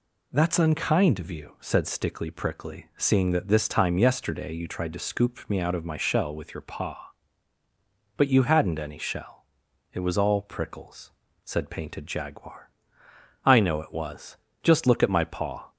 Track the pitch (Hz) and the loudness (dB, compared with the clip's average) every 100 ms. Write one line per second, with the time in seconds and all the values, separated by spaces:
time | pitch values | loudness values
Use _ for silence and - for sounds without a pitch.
0 | _ _ _ 135 165 - 160 156 - 160 | _ _ _ 0 2 4 4 2 2 4
1 | 196 95 82 78 73 _ - 92 80 - | 6 2 -2 -8 -10 _ 0 0 0 -4
2 | 87 - 80 - 85 - 80 85 - - | -4 -2 -8 -4 -6 -4 -10 -10 -16 -6
3 | - 101 92 87 95 107 - - 90 90 | 2 2 4 0 2 2 2 2 2 4
4 | 123 - - 78 78 82 85 - 82 85 | 2 2 -6 -6 -6 -8 -8 -6 -6 -6
5 | - - 120 - - 101 87 87 82 78 | -10 0 0 0 -4 -2 0 -2 -4 -6
6 | - 117 78 76 78 76 - - 85 73 | -2 0 -2 -6 -8 -12 -12 -8 -6 -8
7 | - _ _ _ _ _ _ _ _ _ | -18 _ _ _ _ _ _ _ _ _
8 | _ - 139 131 123 156 101 78 73 73 | _ -2 4 4 4 2 2 -2 -6 -8
9 | - 78 - - _ _ _ _ _ 95 | -8 -8 -10 -20 _ _ _ _ _ -2
10 | 90 90 104 104 - - 80 - - - | 0 2 2 2 -2 -8 -6 -8 -16 -18
11 | - _ _ _ - 85 73 - 78 - | -20 _ _ _ -4 -4 -4 -8 -8 -10
12 | 76 - 73 73 - - - _ _ _ | -8 -6 -8 -12 -16 -18 -20 _ _ _
13 | - - _ _ 135 123 95 78 78 82 | -20 -20 _ _ 4 6 4 0 -4 -6
14 | 76 73 - - _ _ - 160 127 117 | -6 -8 -18 -20 _ _ 2 4 4 4
15 | 107 90 80 - 76 67 - | 4 2 0 -4 -6 -6 -14